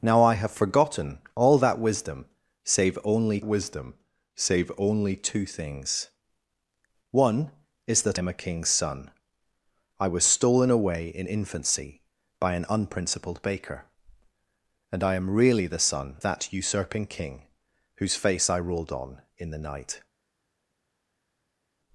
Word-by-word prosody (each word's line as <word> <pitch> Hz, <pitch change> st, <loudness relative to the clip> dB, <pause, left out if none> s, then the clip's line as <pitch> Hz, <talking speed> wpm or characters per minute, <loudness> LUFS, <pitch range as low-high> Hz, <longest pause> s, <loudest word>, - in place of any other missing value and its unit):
Now 115 Hz, +1 st, +7 dB
I 115 Hz, 0 st, +7 dB
have 110 Hz, 0 st, -3 dB
forgotten 95 Hz, -, +1 dB, 0.2 s
all 135 Hz, +5 st, +7 dB
that 130 Hz, -4 st, +3 dB
wisdom 105 Hz, -, -3 dB, 0.4 s
save 95 Hz, -2 st, +3 dB
only 105 Hz, 0 st, +1 dB
wisdom 100 Hz, -, -4 dB, 0.4 s
save 90 Hz, -2 st, +1 dB
only 100 Hz, 0 st, 0 dB
two 100 Hz, +1 st, -3 dB
things. 75 Hz, -8 st, -5 dB, 1.0 s
One 135 Hz, +3 st, +3 dB, 0.4 s
is 115 Hz, -2 st, +5 dB
that -, -, -1 dB
am 90 Hz, 0 st, -3 dB
a 90 Hz, 0 st, -8 dB
king's 85 Hz, -3 st, -3 dB
son. 70 Hz, +1 st, +1 dB, 0.9 s
I 95 Hz, -, 0 dB
was 90 Hz, -1 st, +3 dB
stolen 125 Hz, +2 st, +6 dB
away 90 Hz, -8 st, +1 dB
in 95 Hz, +3 st, -9 dB
infancy 100 Hz, -7 st, -2 dB, 0.4 s
by 90 Hz, -1 st, 0 dB
an 85 Hz, -1 st, -4 dB
unprincipled 95 Hz, -4 st, -3 dB
baker, 100 Hz, -1 st, -6 dB, 1.1 s
and 95 Hz, 0 st, -4 dB
I 95 Hz, -1 st, +2 dB
am 95 Hz, 0 st, -3 dB
really 110 Hz, -2 st, +4 dB
the -, -, +1 dB
son 70 Hz, 0 st, -1 dB
that -, -, -3 dB
usurping 100 Hz, +2 st, -3 dB
King 65 Hz, -9 st, -10 dB, 0.5 s
whose 95 Hz, -2 st, 0 dB
face 95 Hz, -3 st, +2 dB
I 90 Hz, -1 st, +1 dB
rolled 85 Hz, -3 st, -5 dB
on 65 Hz, +1 st, -10 dB, 0.2 s
in 85 Hz, -2 st, -11 dB
the 75 Hz, 0 st, -11 dB
night. 70 Hz, -3 st, -9 dB
95 Hz, 130 wpm, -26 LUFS, 85-110 Hz, 1.1 s, Now